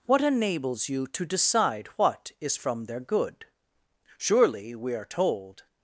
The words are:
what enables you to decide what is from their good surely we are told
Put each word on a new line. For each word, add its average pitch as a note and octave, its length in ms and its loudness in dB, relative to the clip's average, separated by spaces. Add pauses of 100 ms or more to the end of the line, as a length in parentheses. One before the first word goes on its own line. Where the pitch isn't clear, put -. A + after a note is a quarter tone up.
what C4 160 4
enables G3 680 0
you C3+ 180 -2
to - 180 -6
decide D#3+ 680 0
what - 360 0 (100)
is D3 160 -4
from A#2 280 -4
their A#2 140 -6
good B2+ 460 -2 (720)
surely A#2+ 560 2
we A#2+ 200 -4
are G#2+ 120 -6
told G#2 580 -2 (200)